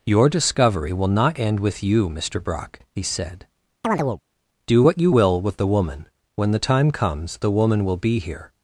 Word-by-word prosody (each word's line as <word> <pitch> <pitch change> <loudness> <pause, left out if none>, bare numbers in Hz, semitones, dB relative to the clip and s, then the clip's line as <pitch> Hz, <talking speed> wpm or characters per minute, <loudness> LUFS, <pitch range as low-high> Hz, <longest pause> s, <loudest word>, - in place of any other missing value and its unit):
"Your 115 +4 +5
discovery 130 - +1
will 95 +1 -2
not 115 +12 +2
end 105 -3 -1
with 105 -1 -3
you, 100 -1 +1
Mister 80 0 -5
Brock," - - -8 0.2
he - - -6
said. 90 +2 -5 1.2
"Do 120 +1 +5
what 165 +7 +5
you 175 +1 +3
will 95 - +4
with 100 0 -4
the 100 -1 -1
woman, 80 -8 -2 0.3
when 105 0 -1
the 110 - +1
time 130 +6 +2
comes 85 - -4
the 105 - -1
woman 110 0 +2
will 90 -1 -2
be 115 +4 0
here." - - -11
105 Hz, 190 wpm, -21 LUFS, 95-115 Hz, 1.2 s, Your